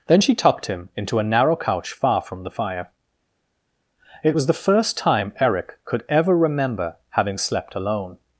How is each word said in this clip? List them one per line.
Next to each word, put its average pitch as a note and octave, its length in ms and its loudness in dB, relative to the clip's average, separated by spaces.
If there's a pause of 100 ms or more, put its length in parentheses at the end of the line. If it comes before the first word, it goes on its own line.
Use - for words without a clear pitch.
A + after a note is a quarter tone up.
Then F#3 160 6
she A3+ 160 2
tucked - 320 2
him F2+ 280 -8
into A2 220 -2
a G#2+ 60 2
narrow B2 320 2
couch - 360 -4
far A2+ 300 0
from F#2 220 -12
the F2+ 80 -8
fire. F#2 400 -6 (1300)
It D#3 140 2
was D3 120 0
the D3+ 80 2
first G#3+ 440 0
time G#2 400 0
Eric A2 360 0 (100)
could - 240 -4
ever E3 280 2
remember C3+ 600 0 (140)
having G2 280 0
slept - 380 -4
alone. F#2+ 420 -4 (220)